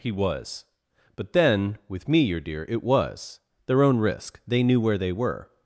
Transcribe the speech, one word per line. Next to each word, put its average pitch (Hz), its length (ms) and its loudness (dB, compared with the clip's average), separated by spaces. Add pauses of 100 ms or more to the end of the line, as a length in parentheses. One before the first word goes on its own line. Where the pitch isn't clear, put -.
"He 120 100 -6
was. 92 540 -4 (500)
But - 180 -10
then, 107 440 2 (100)
with 92 200 -10
me, 160 140 4
your 90 180 0
dear, 78 280 -8
it 117 140 -4
was - 580 -2 (280)
their 131 160 4
own 135 160 4
risk. 101 480 -4
They 120 160 0
knew 123 180 4
where 110 160 2
they 92 140 -2
were." 90 400 -6 (140)